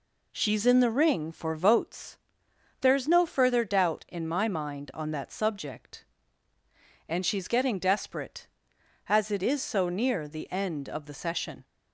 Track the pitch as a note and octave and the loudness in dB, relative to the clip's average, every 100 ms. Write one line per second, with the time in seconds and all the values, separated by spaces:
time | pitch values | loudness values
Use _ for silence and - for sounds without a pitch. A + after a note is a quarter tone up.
0 | _ _ _ - - G#3 A3+ B3+ B3 A3+ | _ _ _ -4 0 2 4 6 4 4
1 | D#4+ F#3+ D#3 - D#3+ D#3 F#3 A#3 - - | 2 2 -2 -4 -4 2 4 4 2 -12
2 | - - _ _ _ _ _ _ C4 C4+ | -16 -20 _ _ _ _ _ _ 2 2
3 | B3 F4 F4 - B3+ A#3+ A3+ G3 F3+ D3 | 4 4 4 2 2 2 2 2 2 0
4 | - F3 D#3+ E3+ A3 E3+ D3 C#3+ C#3+ - | -8 -6 -2 0 0 -2 -4 -8 -10 -6
5 | D#3 D3+ - - A3 G#3 C#3+ A#2+ _ - | -4 -4 -6 -2 -2 -2 -10 -12 _ -20
6 | _ _ _ _ _ _ _ _ _ _ | _ _ _ _ _ _ _ _ _ _
7 | - E3+ F#3 G3+ F3+ A#3+ C4 G3 F#3 G#3 | -6 -4 -2 -4 0 0 0 0 0 0
8 | - E3 C3+ - - _ _ _ _ _ | -2 -8 -8 -12 -20 _ _ _ _ _
9 | - G#3+ G3+ G3+ G3+ C#4+ - G#3 F3+ F3+ | 0 0 2 -2 0 -2 -2 -2 0 0
10 | B3+ F#3+ D3+ D#3 - F#3+ G3 D3+ C3+ D#3 | 0 -2 -4 -8 -6 -4 -2 -4 -6 -8
11 | D3 C#3+ E3+ - - C3+ - _ _ | -8 -6 -6 -4 -8 -12 -18 _ _